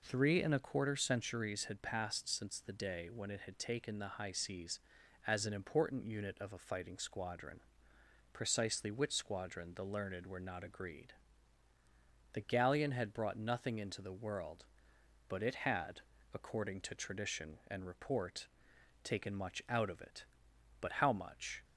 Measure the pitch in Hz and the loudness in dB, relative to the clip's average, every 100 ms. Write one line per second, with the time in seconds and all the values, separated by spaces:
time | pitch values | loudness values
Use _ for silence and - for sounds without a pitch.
0 | - 127 139 175 160 139 - 143 139 139 | 0 6 8 8 6 4 4 2 2 2
1 | - 123 - 117 107 101 - 101 - 113 | 2 2 2 -2 0 -2 -4 -6 -2 0
2 | 107 - - - 101 - - 101 98 87 | 0 -2 -2 -2 -2 -6 -8 -4 -2 -2
3 | 87 117 101 101 - 92 - 120 - 104 | -4 -6 -4 -6 -8 -8 -4 -2 -2 -4
4 | 101 - 101 92 - 92 82 - - - | -4 -4 -4 -2 -4 -4 -6 -8 -8 -20
5 | - - - 107 104 101 - 151 160 131 | -20 -6 2 2 2 -2 2 4 4 0
6 | 113 107 98 - 104 98 - 92 87 92 | -4 -2 -4 -4 -8 -8 -4 -4 -4 -6
7 | - 101 90 87 76 85 - - - - | -6 -4 -4 -6 -10 -12 -16 -20 -20 -20
8 | - - - - 117 - 113 - 104 107 | -20 -20 -20 -2 2 4 4 2 -2 0
9 | 147 - - 98 90 90 87 90 98 104 | 2 2 0 -2 -2 -6 -8 -6 -2 -2
10 | 98 90 95 92 92 90 87 - 90 73 | -2 -4 -6 -6 -6 -6 -8 -6 -6 -6
11 | - - - - - _ - _ - - | -14 -20 -20 -20 -20 _ -20 _ -20 -20
12 | - - - - 104 120 127 147 147 123 | -20 -20 -8 -8 2 6 8 6 4 2
13 | 110 107 107 110 110 120 135 110 101 95 | 0 2 0 0 0 2 2 0 -2 -6
14 | 95 95 110 101 78 80 - - - - | -8 -6 -2 -2 -4 -8 -16 -20 -20 -20
15 | - - - 95 113 - 139 98 85 - | -20 -20 -4 0 0 2 2 2 0 -10
16 | - - - - - 113 104 98 - - | -18 -20 -12 -10 -4 -2 -2 -4 -6 -6
17 | - 101 101 - 78 78 - 98 92 - | -6 -4 -2 -4 -6 -12 -8 -6 -6 -8
18 | - 131 87 - - - - - - - | 0 0 0 -6 -12 -18 -20 -20 -20 -14
19 | - 107 - 101 92 - - 120 101 85 | -2 0 0 -2 -4 -6 0 2 2 -2
20 | - - - - - - - - - - | -12 -14 -18 -20 -20 -20 -20 -6 -4 4
21 | 147 104 90 - - - - | 6 4 -2 -8 -8 -8 -12